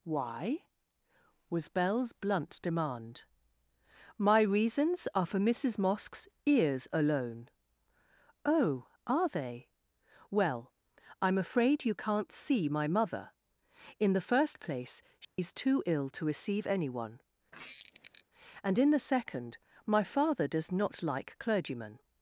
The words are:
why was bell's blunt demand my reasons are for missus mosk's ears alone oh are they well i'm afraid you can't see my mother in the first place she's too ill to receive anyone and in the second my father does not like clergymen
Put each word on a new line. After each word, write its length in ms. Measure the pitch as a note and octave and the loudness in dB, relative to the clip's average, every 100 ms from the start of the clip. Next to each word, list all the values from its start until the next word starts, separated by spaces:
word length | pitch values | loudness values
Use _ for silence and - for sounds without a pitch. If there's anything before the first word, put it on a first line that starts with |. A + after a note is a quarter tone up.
why 640 | E3+ D3+ A#2+ A#2 F3 D#4+ _ _ _ _ _ _ _ _ _ | -2 -2 -2 -4 -4 -6 _ _ _ _ _ _ _ _ _
was 180 | E3+ D#3 | -6 -2
bell's 440 | F#3 F3+ A3+ B3 | 0 0 0 -2
blunt 480 | - G3 F#3+ E3 - | -4 -2 -2 -2 -6
demand 640 | F3+ E3 D#3 A#2+ A2+ B2 - _ _ _ _ _ _ - - - | -2 -2 -2 -4 -10 -16 -20 _ _ _ _ _ _ -20 -20 0
my 240 | G3+ A3 | 4 6
reasons 680 | G#3+ G#3 A3 C#4+ D#4 F4+ - | 6 4 2 2 0 0 0
are 140 | F#3+ F3 | 0 0
for 120 | G3 | 2
missus 380 | G#3 A#3 C4 G#3+ | 2 2 0 0
mosk's 500 | F#3 G3+ - - - _ | 0 0 -4 -8 -12 _
ears 440 | - C#4+ D#3 C3 - | 2 4 4 0 -2
alone 580 | D#3+ D3 D3 B2 A2+ B2 _ _ _ _ _ _ _ _ _ | 0 2 0 -4 -8 -16 _ _ _ _ _ _ _ _ _
oh 440 | - D#4+ G3 C3 - _ | 2 4 4 0 -6 _
are 240 | - C#4+ F4+ | -2 0 2
they 400 | E3+ B2+ A#2+ - _ _ _ _ - - | -2 -6 -10 -16 _ _ _ _ -20 -4
well 420 | G3+ F3 B2 B2 _ _ _ - - | 0 2 0 -8 _ _ _ -20 -2
i'm 160 | F#3+ F#3+ | 2 2
afraid 480 | F3+ B3 A#3+ D4 | 2 2 4 2
you 80 | A#3 | 0
can't 380 | G#3 - G#3 - | -2 -2 -2 -2
see 360 | - - B3+ D3+ | -6 0 0 2
my 200 | D3+ D3+ | 0 2
mother 440 | F#3+ A3 G2+ - _ _ _ _ _ - - | 2 0 -4 -10 _ _ _ _ _ -20 0
in 140 | G#3 | 2
the 140 | F#3+ - | 2 2
first 320 | B3 D4+ - | 2 2 -2
place 440 | - C3 B2+ - _ _ | -6 -6 -6 -10 _ _
she's 340 | - - F3 | -10 -4 -2
too 300 | - C4+ C4+ | 0 2 2
ill 240 | - D#3 C3+ | 2 0 0
to 160 | - | -2
receive 400 | D#3 D3 - G3+ | -2 0 -2 -2
anyone 560 | - F#3+ D3 B2 A2+ A#2 _ _ _ - - - - - - - _ _ - - | 0 0 0 -4 -8 -10 _ _ _ -16 -14 -14 -18 -20 -20 -20 _ _ -20 -8
and 160 | G3 F#3+ | 0 4
in 140 | C#4+ | 4
the 80 | D4+ | 4
second 600 | - B3+ - C3 A#2+ - _ - - | 2 -2 -2 -8 -10 -14 _ -14 0
my 160 | G#3+ | 0
father 460 | G3 C#4 D#4 D4 C#3+ | 2 0 0 0 0
does 240 | D#3+ - | 0 -2
not 280 | F3+ G#3 - | -2 -2 -2
like 380 | E3 C3 - - | -4 -4 -8 -8
clergymen 640 | A#3 G#3 - A#2+ G#2+ G#2+ _ _ | -2 -2 -2 -8 -10 -16 _ _